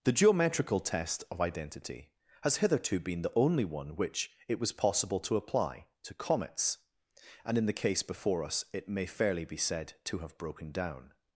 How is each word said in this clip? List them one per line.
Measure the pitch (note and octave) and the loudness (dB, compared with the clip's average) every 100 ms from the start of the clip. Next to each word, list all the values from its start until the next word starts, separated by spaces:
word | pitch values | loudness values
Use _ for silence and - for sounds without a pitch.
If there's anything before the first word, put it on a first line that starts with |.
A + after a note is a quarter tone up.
The | - | 2
geometrical | B2 G#3 F#3+ E3 - - G2 | 6 6 8 4 2 2 0
test | - F2 E2 - - | 2 -2 -2 -6 -6
of | F2 | -2
identity | F2 E2 D2+ - - B1 - _ _ - | -2 -2 -8 -10 -10 -12 -14 _ _ -4
has | D3 - | 0 2
hitherto | G#3 D3 - F#2 | 4 2 2 -2
been | F2+ F2 | -2 -4
the | E2+ | 0
only | A2+ C#3+ D#3+ | 4 4 4
one | F#2 D2+ C#2+ | 0 -4 -8
which | D2+ F#2 - - _ - | -4 -4 -2 -8 _ -6
it | A#2 | -2
was | A2+ | -2
possible | - G#2 - F#2+ F#2+ | 2 2 2 0 -2
to | - | 0
apply | G#2+ - B2+ D#2+ A#1 - _ | -2 2 0 0 -4 -18 _
to | - | -18
comets, | - - D3 D#2 - - - _ _ _ - - - | -12 -2 0 0 -2 -2 -4 _ _ _ -20 -20 -12
and | - | -2
in | A#2 G#2+ | 2 2
the | G#2 | 2
case | A2 F#2+ | 0 0
before | - - G#2 F2 | -2 -2 0 0
us | D2 - - | 0 -4 -4
it | G2 - | -8 -4
may | G2+ | -4
fairly | F2+ - G#2+ F2 | -4 0 0 0
be | D#2+ D#2+ | -4 -4
said | - E2 D#2 - | -2 -2 -6 -12
to | - F2+ | -8 -6
have | D#2+ - | -8 -8
broken | E2 - D#2 | -10 -8 -6
down. | E2 F2+ C2 C2 _ _ | -4 -4 -6 -14 _ _